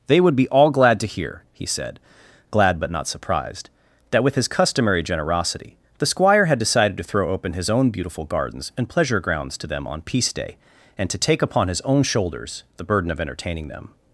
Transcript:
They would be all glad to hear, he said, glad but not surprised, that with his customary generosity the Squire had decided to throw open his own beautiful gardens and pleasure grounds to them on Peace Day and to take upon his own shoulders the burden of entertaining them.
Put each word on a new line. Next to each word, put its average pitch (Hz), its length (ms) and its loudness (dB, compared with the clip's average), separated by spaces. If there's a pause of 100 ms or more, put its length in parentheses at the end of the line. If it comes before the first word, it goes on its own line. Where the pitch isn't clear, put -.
They 160 140 6
would 175 140 4
be 127 140 4
all 143 220 6
glad 127 300 6
to 113 60 -2
hear, 76 360 -8 (100)
he - 120 -10
said, - 340 -8 (500)
glad 92 300 4
but 76 120 -4
not 78 160 -4
surprised, 69 640 -6 (420)
that 117 120 2
with 135 120 2
his 127 120 0
customary 107 560 2
generosity 85 720 -4 (220)
the - 60 -2
Squire 196 400 4
had 151 140 2
decided 107 400 2
to 85 60 -8
throw 95 260 -2
open 92 240 -4
his 90 160 -4
own 127 200 2
beautiful 87 360 -6
gardens 67 520 -6
and 123 120 -4
pleasure 123 300 0
grounds 78 380 -4
to 80 100 -12
them 71 180 -6
on 78 160 -8
Peace - 300 -2
Day - 240 -8 (420)
and 95 120 -4
to - 80 -6
take - 240 2
upon 113 260 0
his 87 140 -4
own 139 220 2
shoulders 85 600 -4 (140)
the 90 60 -12
burden 87 280 0
of 80 80 -6
entertaining 80 480 -8
them. 98 260 -16 (200)